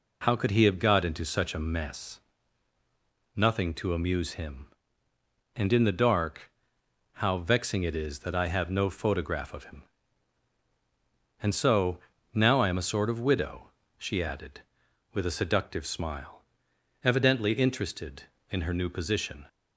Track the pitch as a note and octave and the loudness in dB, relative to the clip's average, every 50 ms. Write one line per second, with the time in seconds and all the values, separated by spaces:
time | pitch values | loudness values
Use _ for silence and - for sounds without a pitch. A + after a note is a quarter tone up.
0 | _ _ _ _ - B2 A#2+ A2 - A2 G2+ A2+ A2 G#2 F#2+ F2+ A2+ G#2+ G#2 F#2+ | _ _ _ _ 0 0 0 2 0 2 6 6 6 6 6 4 4 4 4 4
1 | F2 E2+ D#2+ - E2 - - G2+ F2+ - - E2 D#2 D#2+ D#2+ E2 D2+ C#2+ - - | 4 0 -2 -4 -6 -2 -2 -2 -2 -2 -4 -4 -4 -2 -2 -4 -4 -6 -10 -12
2 | - - - - _ _ _ _ _ _ _ _ _ _ _ _ _ _ _ _ | -14 -14 -16 -18 _ _ _ _ _ _ _ _ _ _ _ _ _ _ _ _
3 | _ _ _ _ _ _ _ G2+ G2+ A2+ A2 - F#2 E2+ D#2 - - F#2 E2+ E2+ | _ _ _ _ _ _ _ 2 2 2 2 0 -2 -2 -4 -4 -4 -2 -2 0
4 | E2+ F2+ F2+ F2+ E2+ - - - E2 D2+ C#2 C2 C2+ _ _ _ _ _ _ _ | 0 0 0 0 -2 -4 -6 -8 -8 -8 -10 -14 -16 _ _ _ _ _ _ _
5 | _ _ _ _ _ _ _ _ _ _ _ - G#2 G2 A#2 A#2+ A#2 G#2 F2+ E2+ | _ _ _ _ _ _ _ _ _ _ _ -2 2 2 4 4 4 2 2 2
6 | A#2+ A#2+ G#2+ F2 E2 D#2 - - - _ _ _ _ _ _ _ _ _ _ _ | 2 4 4 2 0 -2 -6 -12 -20 _ _ _ _ _ _ _ _ _ _ _
7 | _ _ _ - A2 G2 F#2 F2+ F2 E2 A#2 B2 - - - G2 F2 E2 D#2 D#2+ | _ _ _ -4 -2 -2 -2 -2 2 0 0 0 0 -2 -2 -2 -2 -2 -2 -4
8 | D#2 D#2 C#2+ - - F2+ E2 F2+ F2+ E2 F2 F#2+ E2+ E2 F#2+ G2 G2 G2 - - | -4 -6 -8 -8 -8 -4 -2 -2 -2 0 -2 -2 -2 -2 0 0 0 -2 -2 -2
9 | - G#2+ G2 F2+ D#2+ - E2+ D2 C#2 - - C#2+ - - - - - _ _ _ | -2 0 0 0 -2 -4 -4 -6 -6 -10 -14 -16 -16 -16 -20 -20 -20 _ _ _
10 | _ _ _ _ _ _ _ _ _ _ _ _ _ _ _ _ _ _ _ _ | _ _ _ _ _ _ _ _ _ _ _ _ _ _ _ _ _ _ _ _
11 | _ _ _ _ _ _ _ _ - G2+ F#2+ - - C#3 A2+ G2+ F#2 F2+ F2 - | _ _ _ _ _ _ _ _ -2 0 0 2 2 4 4 4 4 2 -2 -6
12 | - _ _ _ _ _ - A2 G#2+ A#2 C3+ C3+ A2 F#2 F2 F#2 F2 - - G#2 | -14 _ _ _ _ _ 2 4 6 6 6 6 4 2 2 0 -2 -2 0 0
13 | G#2 A2 A#2 A2+ A#2+ C#3 C#3 F2+ D2 - - - - - _ _ _ _ _ _ | 0 0 -2 0 2 2 2 2 2 -6 -6 -16 -20 -20 _ _ _ _ _ _
14 | - - G#2 F#2 E2+ D2+ C#2+ - - - - - _ _ _ _ _ _ _ _ | -8 -4 -2 -2 -2 -2 -4 -8 -12 -16 -18 -20 _ _ _ _ _ _ _ _
15 | _ _ _ G2+ F2 F2 E2 - G2+ E2+ G#2 F#2+ - - - E2+ D2+ - - - | _ _ _ -2 -2 -2 -2 -2 -2 0 0 0 0 -2 -8 -8 -8 -6 -6 -6
16 | F2 D#2+ D2 C#2+ C#2+ - - - _ _ _ _ _ _ _ _ _ _ _ _ | -6 -6 -6 -8 -12 -16 -20 -20 _ _ _ _ _ _ _ _ _ _ _ _
17 | - B2+ A#2+ C3 B2+ C3 C3+ A#2 G#2+ G#2 A2+ B2 B2+ C3 B2+ - G#2 F2 - - | 0 2 2 4 4 4 4 4 2 0 2 4 2 2 2 -2 -6 -6 -6 -10
18 | E2+ C#2+ C2+ - - _ _ _ _ _ - F2+ D#2+ E2 F2 F2 F2+ F2 - F#2 | -12 -12 -12 -16 -20 _ _ _ _ _ -4 -2 -2 0 -2 -2 -2 -2 -4 -6
19 | E2 F2 G#2+ G2 - - D2+ D2 C#2+ - _ _ _ _ _ | -2 -2 -2 -2 -2 -6 -10 -14 -18 -20 _ _ _ _ _